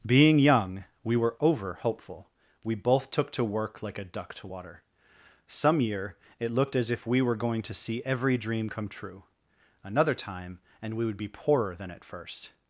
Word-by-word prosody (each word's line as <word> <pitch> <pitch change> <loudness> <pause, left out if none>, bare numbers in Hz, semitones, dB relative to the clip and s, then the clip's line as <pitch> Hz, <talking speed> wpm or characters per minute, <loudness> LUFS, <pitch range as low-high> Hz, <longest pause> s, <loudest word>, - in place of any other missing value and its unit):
Being 145 +6 +8
young 105 -10 +5 0.2
we 115 +1 0
were 115 -1 +2
over 110 - +1
hopeful. - - -5 0.4
We 115 - -2
both 125 +5 +1
took 145 -1 -1
to 125 - 0
work 110 -1 -4
like 105 -1 -7
a - - -7
duck 90 0 -10
to - - -13
water. 90 -3 -13 0.7
Some 150 0 +3
year 105 -5 -2 0.2
it 115 0 -3
looked 135 +1 +1
as 120 -2 +1
if 120 - -3
we 125 +3 +2
were 120 -2 +2
going 115 0 -2
to - - -8
see 115 +2 -4
every 130 -1 +1
dream 110 -1 -3
come 105 0 -6
true. 95 -1 -12 0.6
Another - - +2
time 90 -1 -10 0.2
and 110 0 -6
we 115 +1 -1
would 110 -2 -4
be 105 0 -7
poorer 110 - +1
than 95 0 -11
at 85 - -16
first. - - -11
115 Hz, 195 wpm, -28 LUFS, 100-125 Hz, 0.7 s, Being